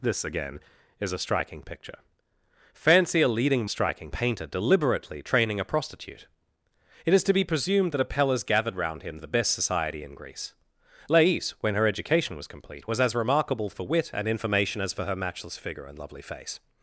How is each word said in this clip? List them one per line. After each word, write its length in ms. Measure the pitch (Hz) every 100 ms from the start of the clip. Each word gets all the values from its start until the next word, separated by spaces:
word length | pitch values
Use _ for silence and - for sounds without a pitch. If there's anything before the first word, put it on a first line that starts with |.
This, 240 | 123 98
again, 340 | 82 80 71 73 - _ _ _
is 140 | 98
a 60 | 90
striking 420 | - 92 76 78
picture. 380 | 80 78 - - _ _ _ _ _ _ _
Fancy 480 | - - 175 175 170
a 60 | 139
leading 380 | 110 135 131 104
striking 420 | - 92 76 78
painter 360 | - 123 110 76
deliberately 760 | 92 110 185 147 98 - 76
training 380 | - 123 113 101
a 40 |
prostitute! 640 | 95 151 - - - - - _ _ _ _ _ _ - -
It 80 |
is 100 | 185
to 100 | -
be 120 | 190 190
presumed 480 | 156 175 196 185
that 80 | 139
Apelles 420 | 127 143 139 127
gathered 320 | - 107 110 92
round 260 | 82 80
him 180 | 85 78
the 80 | 76
best 260 | 117 120
society 500 | - - 90 78 76
in 100 | 71
Greece. 400 | 71 67 - - _ _ _ _ - -
Lais, 440 | 165 165 131 - -
when 120 | 107
her 140 | 101 110
education 480 | 98 - 170 - 76
was 100 | 71
complete, 440 | 73 - 73 -
was 120 | 113
as 160 | 127
remarkable 540 | 120 113 147 151 113 104
for 180 | - 95
wit 220 | 165 -
and 140 | - 104
information 540 | 110 107 101 101 107
as 120 | 95
for 120 | -
her 100 | 92
matchless 420 | 95 92 - 87 -
figure 280 | 95 73
and 140 | 69 73
lovely 240 | 73 71
face. 360 | - 69 64 - _ _